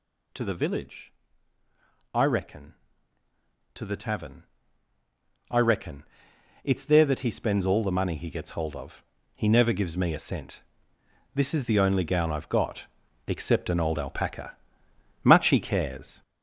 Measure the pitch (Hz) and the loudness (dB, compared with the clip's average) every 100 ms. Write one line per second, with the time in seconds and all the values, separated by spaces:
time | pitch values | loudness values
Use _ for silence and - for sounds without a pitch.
0 | _ _ _ - 104 90 156 170 67 - | _ _ _ -6 -4 -2 -2 -4 -8 -18
1 | - _ _ _ _ _ _ _ _ _ | -20 _ _ _ _ _ _ _ _ _
2 | _ 117 143 113 - 80 71 - _ _ | _ 0 2 0 -4 -18 -20 -20 _ _
3 | _ _ _ _ _ _ _ - 98 98 | _ _ _ _ _ _ _ -12 -6 -4
4 | 117 104 73 67 _ _ _ _ _ _ | -4 -4 -6 -16 _ _ _ _ _ _
5 | _ _ _ _ _ 120 117 107 - 71 | _ _ _ _ _ 2 2 2 -2 -14
6 | - _ - _ _ _ - 127 - 151 | -18 _ -20 _ _ _ -2 -2 4 4
7 | 147 135 123 - 110 101 92 101 98 92 | 6 2 -2 -2 0 0 2 2 0 0
8 | 95 78 82 80 - - 78 69 67 - | -2 -2 -6 -8 -8 -6 -6 -6 -14 -18
9 | _ _ _ _ 107 113 117 98 92 85 | _ _ _ _ 4 4 4 2 -2 0
10 | 87 78 - 87 69 - _ _ _ _ | -2 -2 -6 -8 -8 -18 _ _ _ _
11 | _ _ _ 135 139 156 123 104 98 95 | _ _ _ -2 0 0 2 4 4 2
12 | 87 90 82 76 - 113 87 - - _ | 0 0 0 -4 -2 -2 -2 -6 -20 _
13 | _ _ - 92 - 120 - 87 80 78 | _ _ -6 -4 0 0 2 0 0 -2
14 | 69 - 90 - - - _ _ _ _ | -4 -4 -4 -6 -14 -18 _ _ _ _
15 | _ _ 123 170 - 123 - 95 73 65 | _ _ 6 6 6 0 2 -2 -2 -6
16 | - - _ _ | -12 -14 _ _